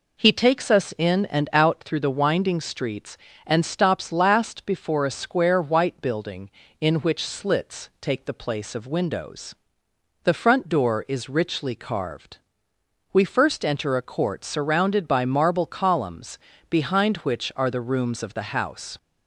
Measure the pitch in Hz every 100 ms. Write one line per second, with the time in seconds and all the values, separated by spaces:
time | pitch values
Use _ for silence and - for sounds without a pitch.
0 | _ _ 220 - 247 269 - 208 - -
1 | 170 185 202 147 147 151 160 - - 156
2 | 139 135 143 170 190 170 - - 123 104
3 | - - - - - 160 165 - 190 190
4 | - 165 185 214 220 - - 190 - 151
5 | 139 - - 180 175 185 143 160 175 _
6 | 135 107 104 92 98 - - _ 156 160
7 | 165 151 - - 202 139 - - - _
8 | - 135 - 131 - 107 104 117 120 165
9 | 175 104 76 - - - _ _ _ _
10 | _ _ - 165 233 262 165 165 123 110
11 | - 135 123 143 170 - 139 117 - 110
12 | 90 73 _ - _ _ _ _ _ _
13 | _ 190 196 - 302 - 165 143 147 127
14 | - - 120 95 - 156 147 156 196 202
15 | 160 131 127 139 160 175 165 - 190 165
16 | 95 85 - - - - _ 165 131 190
17 | 214 180 143 117 - - 131 123 120 131
18 | 123 117 101 110 104 131 90 - - -
19 | _ _